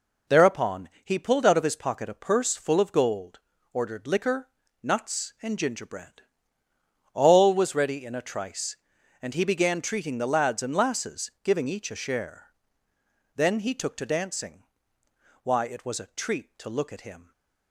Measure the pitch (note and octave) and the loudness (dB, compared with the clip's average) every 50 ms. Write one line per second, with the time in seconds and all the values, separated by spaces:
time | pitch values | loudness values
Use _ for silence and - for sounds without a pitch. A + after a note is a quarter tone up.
0 | _ _ _ _ _ _ C#3 D#3 E3+ F#3+ F#3 - B2+ G#2 F#2 F#2+ F#2 - _ _ | _ _ _ _ _ _ 6 8 8 8 6 2 -2 -2 -2 -6 -12 -16 _ _
1 | _ - F#3+ F3+ - - B3+ C#4+ C4 - - D#3+ D3+ D3+ - _ - C3+ A#2 - | _ -6 -6 -4 0 0 0 4 6 4 4 4 2 0 -4 _ -6 -6 -6 -4
2 | A2 G#2 G#2 _ - - G3+ A#3+ B3 - - - - - D#3 F3 G3+ F3+ - D#3+ | -8 -12 -10 _ -2 0 0 0 2 -2 -6 -4 -2 0 2 2 2 2 2 2
3 | B2+ A#2 G#2+ G2 F#2 F2 - - _ _ _ _ _ _ _ B2 A#2+ G#2+ A2 G#2+ | 2 2 0 -4 -8 -16 -20 -20 _ _ _ _ _ _ _ -6 -4 -4 -8 -12
4 | G#2 C3 F3+ G#3 - B3+ B3+ C4 C4 _ _ _ _ _ _ _ - - F3+ A#3 | _ -2 -2 -2 0 -2 -4 -4 -6 _ _ _ _ _ _ _ -2 -2 -2 -2
5 | - - - - - - _ _ - A3+ G#3+ - E3+ C3+ A#2 - A2 _ - F#2+ | -2 -8 -8 -8 -8 -10 _ _ -8 -8 -4 -4 -4 -4 -4 -8 -14 _ -14 -16
6 | F2 - _ - _ _ _ _ _ _ _ _ _ _ _ _ _ _ _ _ | -16 -18 _ -20 _ _ _ _ _ _ _ _ _ _ _ _ _ _ _ _
7 | _ _ _ A#2 C3+ D#3 F3 F#3 G3 G3 F#3+ F#3+ F#3+ - - D3 C#3+ C3+ C#3 C#3+ | _ _ _ 4 8 8 10 10 8 6 4 4 0 0 2 0 0 0 -2 -8
8 | B2+ A#2 A#2+ B2+ - - - G#2+ G2 F#2+ - - - - - _ _ _ _ _ | -8 -8 -8 -8 -10 -6 -8 -8 -8 -6 -8 -10 -10 -10 -12 _ _ _ _ _
9 | _ _ _ _ - B2+ B2 D#3+ F#3 F3+ G3 D#3+ F3 F3 F3 E3+ - - A3 G#3+ | _ _ _ _ -10 -6 -2 -2 0 0 2 2 0 0 0 -2 -6 -6 -6 -6
10 | D#3+ D#3 B2+ A#2 A#2+ B2+ C#3+ D#3+ D3 C3 A#2 G#2+ B2+ B2+ C#3+ F3+ A#3 C4 A#3 - | -4 -6 -4 -2 -2 0 2 2 2 2 0 -2 -6 -2 0 0 0 0 -2 -6
11 | - - - - - - _ _ _ F#3+ G3 F3 C3 C3 F3+ G#3 - - A2 - | -8 -8 -10 -12 -12 -12 _ _ _ 0 0 0 0 -4 -6 -6 -8 -10 -10 -10
12 | - - C3 A#2+ G2 D#2 D2+ - - _ _ _ _ _ _ _ _ _ _ _ | -6 -4 -4 -4 -4 -8 -12 -20 -20 _ _ _ _ _ _ _ _ _ _ _
13 | _ _ _ _ _ _ _ - D3+ F3 G#3 A3+ G3 B3+ B3+ - - C#3+ - - | _ _ _ _ _ _ _ 0 0 0 0 0 -4 -4 -6 -4 -6 -6 -6 -8
14 | D3+ A#2 D3+ E3 F#3+ F#3 - - - F#2 D#2+ F#2+ _ _ _ _ _ _ _ _ | -6 -4 -4 -4 -4 -6 -8 -10 -10 -12 -16 -20 _ _ _ _ _ _ _ _
15 | _ _ _ _ _ _ _ _ _ B2+ B2+ A#2+ A#2 A#2 A#2+ A#2+ _ B2+ A2+ - | _ _ _ _ _ _ _ _ _ 0 0 0 0 -4 -8 -10 _ -8 -8 -8
16 | F#2+ _ _ - - - G#3+ C#3 - _ _ - - A2+ A2+ C3+ C#3+ - G#2+ - | -10 _ _ -8 -4 -4 -4 -4 -4 _ _ -14 -12 -6 -4 -4 -4 -6 -10 -16
17 | - A2 F2+ E2+ F2 F2 _ _ _ _ _ _ _ _ | -16 -16 -18 -18 -20 _ _ _ _ _ _ _ _ _